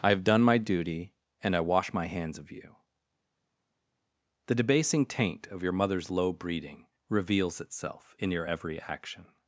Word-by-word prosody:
I 100 - +7
have 100 -2 +4
done 110 +3 +6
my 120 0 +8
duty, 90 -4 -2 0.3
and 100 -3 +1
I 85 - +4
wash 90 +3 +2
my 85 - -2
hands 85 -5 -6
of 75 - -17
you. - - -17 1.7
The 125 - +1
debasing 140 +3 +4
taint - - -2
of 95 -2 -12
your 90 0 0
mother's 95 -2 0
low 90 0 +1
breeding 85 -5 -8 0.2
reveals 100 -4 +1
itself - - -10
in 95 - -1
your 85 -1 -2
every 80 -1 -5
action. - - -10
90 Hz, 165 wpm, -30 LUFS, 85-100 Hz, 1.7 s, my